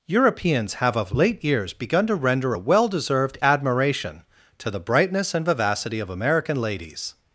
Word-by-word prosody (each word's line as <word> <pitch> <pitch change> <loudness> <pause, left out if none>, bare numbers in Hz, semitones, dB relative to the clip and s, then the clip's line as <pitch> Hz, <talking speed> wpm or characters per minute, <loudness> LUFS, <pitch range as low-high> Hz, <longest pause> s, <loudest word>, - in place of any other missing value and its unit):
Europeans 170 - +2
have 125 -1 0
of 105 -4 -3
late 185 - +2
years 125 - 0
begun 170 - 0
to 215 - +1
render 130 -5 0
a 115 - -2
well 215 - +4
deserved 135 -7 -1
admiration 140 -1 +1 0.4
to - - -6
the 100 - -6
brightness 185 - +1
and 165 -1 -1
vivacity 110 -9 -1
of 105 -3 -6
American 145 - -1
ladies. 95 -8 -7
135 Hz, 165 wpm, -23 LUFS, 110-170 Hz, 0.4 s, well